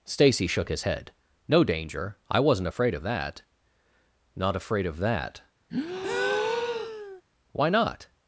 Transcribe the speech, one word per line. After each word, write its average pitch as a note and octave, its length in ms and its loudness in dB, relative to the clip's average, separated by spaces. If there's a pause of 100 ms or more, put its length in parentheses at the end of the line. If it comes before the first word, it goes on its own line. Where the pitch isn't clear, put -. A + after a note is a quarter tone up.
Stacy B2 420 6
shook - 220 -2
his - 160 -2
head. - 280 -2 (380)
"No D#3+ 160 6
danger. E2 540 -4 (120)
I G2+ 80 4
wasn't A#2 300 4
afraid A#2+ 260 0
of D#2 120 -4
that!" E2+ 400 -4 (920)
"Not F#2+ 180 0
afraid G2 300 -2
of D#2+ 140 -4
that? F2 420 -2 (2000)
Why C#3+ 180 0
not?" G3+ 400 -2 (180)